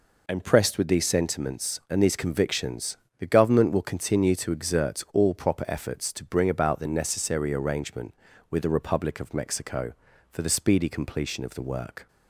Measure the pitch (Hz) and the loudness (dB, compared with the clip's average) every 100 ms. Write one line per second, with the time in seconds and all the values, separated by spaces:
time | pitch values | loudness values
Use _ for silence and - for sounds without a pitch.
0 | _ _ - 92 - 120 98 - 85 90 | _ _ -8 -8 6 6 6 0 2 2
1 | - 87 85 - 67 65 - - _ 95 | 4 0 0 -2 -6 -6 -8 -10 _ 2
2 | 98 - 90 82 87 - 65 60 - - | 4 2 -2 0 0 0 -4 -6 -10 -12
3 | _ _ 90 110 110 120 104 98 - 90 | _ _ 4 6 8 6 4 2 -2 -8
4 | - 101 95 92 - 80 87 85 71 - | 0 2 4 2 -2 -4 0 0 0 -6
5 | - 104 101 87 90 80 - 80 - 64 | -2 2 4 2 -2 -2 -6 -6 -6 -8
6 | - - - 87 92 80 78 73 73 80 | -8 -10 -4 0 2 2 0 0 -2 -4
7 | 80 - - 80 73 69 71 73 73 62 | -4 -6 -4 -2 -2 -2 -2 -4 -6 -10
8 | 58 _ _ - _ 82 80 78 - 80 | -14 _ _ -20 _ -2 0 -2 0 -2
9 | 78 - 69 76 - - - 65 60 - | -2 -6 -8 -8 -6 -8 -6 -6 -8 -12
10 | _ _ _ - 82 - - 98 82 - | _ _ _ -8 -4 0 2 2 2 -4
11 | 71 - 71 - 64 - 64 65 62 - | -6 -6 -6 -6 -10 -8 -6 -6 -8 -16
12 | - _ | -20 _